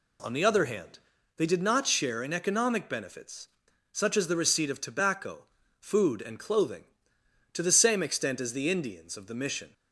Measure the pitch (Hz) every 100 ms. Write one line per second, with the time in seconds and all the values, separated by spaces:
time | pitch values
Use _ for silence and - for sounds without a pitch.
0 | _ _ 117 127 202 208 139 104 80 -
1 | _ _ _ - 165 180 196 247 262 -
2 | 135 113 131 175 196 202 247 226 - 120
3 | 90 - - - - _ _ _ _ -
4 | 208 214 170 170 160 - 147 131 - 113
5 | 196 185 104 78 - _ _ _ - 208
6 | 180 107 110 110 - 220 147 87 - _
7 | _ _ _ _ _ - 175 170 226 208
8 | 151 - 143 127 123 127 143 185 131 87
9 | 82 107 98 117 135 - 78 _ _